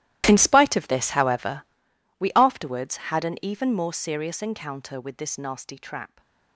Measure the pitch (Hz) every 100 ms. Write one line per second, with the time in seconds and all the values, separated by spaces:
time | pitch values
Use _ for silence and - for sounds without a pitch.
0 | _ _ - 208 - 269 285 - - 131
1 | - 143 131 123 - 143 _ _ _ _
2 | _ _ 190 - 262 - 143 127 131 -
3 | - 160 165 170 196 202 262 208 170 -
4 | - 151 160 165 214 220 151 139 - 135
5 | 127 127 151 - 139 131 - 139 - 139
6 | 104 _ _ _ _